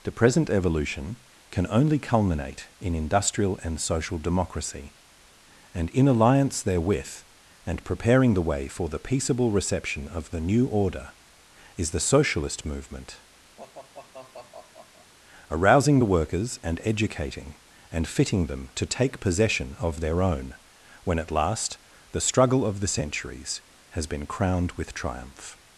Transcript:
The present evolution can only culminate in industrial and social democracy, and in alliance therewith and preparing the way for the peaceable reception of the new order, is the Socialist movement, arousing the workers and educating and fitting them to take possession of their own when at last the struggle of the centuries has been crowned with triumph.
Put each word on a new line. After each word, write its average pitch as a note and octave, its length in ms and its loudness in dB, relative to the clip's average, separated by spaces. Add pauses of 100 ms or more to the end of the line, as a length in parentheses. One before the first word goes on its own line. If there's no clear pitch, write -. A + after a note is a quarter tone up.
The F#2+ 80 -6
present B2+ 380 4
evolution D#2 680 0 (340)
can F#2 180 0
only D3 300 4
culminate D#2+ 680 0 (100)
in F2+ 160 -2
industrial F#2 680 0
and D#2+ 160 -6
social E2 380 -4
democracy, D#2+ 800 -4 (800)
and E2+ 160 -2
in C3+ 160 4
alliance C3 560 4
therewith F2+ 640 0 (420)
and F2 160 -4
preparing A#2+ 500 4
the F#2 80 4
way C#2+ 260 -2
for E2 220 -6
the D#2 120 -6
peaceable B2 520 0
reception F2 560 -2
of D#2+ 240 -8
the E2+ 80 -4
new G#2 280 2
order, F2+ 440 -2 (640)
is E2 160 -4
the F2 80 -2
Socialist F2 680 0
movement, C#2 580 -10 (2250)
arousing B2 480 8
the B2+ 80 6
workers F#2 580 0
and E2 220 -2
educating F#2+ 760 -4 (320)
and E2 160 -2
fitting G2+ 400 0
them C2+ 300 -10
to G2 100 -2
take - 320 -2
possession F2 640 0
of D#2+ 180 -2
their E2 240 0
own C2+ 320 -2 (480)
when E2+ 160 0
at E2 140 -6
last D#2+ 460 -2 (340)
the E2 80 -2
struggle C3 440 2
of G2+ 140 -2
the G2 80 -2
centuries C2+ 760 -6 (280)
has D#2+ 160 -4
been D2 200 -6
crowned F2+ 460 0
with - 220 -10
triumph. - 640 -10 (180)